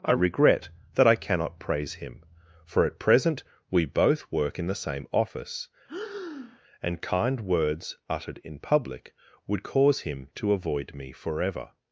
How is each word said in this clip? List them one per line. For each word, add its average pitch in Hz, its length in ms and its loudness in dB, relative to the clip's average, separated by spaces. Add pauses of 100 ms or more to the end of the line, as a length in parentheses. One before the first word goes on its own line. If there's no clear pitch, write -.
I - 100 2
regret 90 560 4 (260)
that 127 120 6
I 117 80 8
cannot 82 440 -2
praise 76 360 -2
him, - 280 -12 (420)
for 87 200 4
at - 140 -4
present 131 440 4 (260)
we 87 160 4
both 95 460 0
work 73 260 -2
in 87 100 -2
the 95 80 -2
same 71 360 -8
office, - 580 -4 (1120)
and 87 200 -6
kind 117 400 -2
words 82 560 -2 (100)
uttered 78 320 -6
in 78 200 -12
public 110 540 -2 (320)
would 101 200 -2
cause 139 380 2
him 67 340 -6
to 104 160 0
avoid 78 420 -2
me 67 180 -10
forever. 80 600 -4 (200)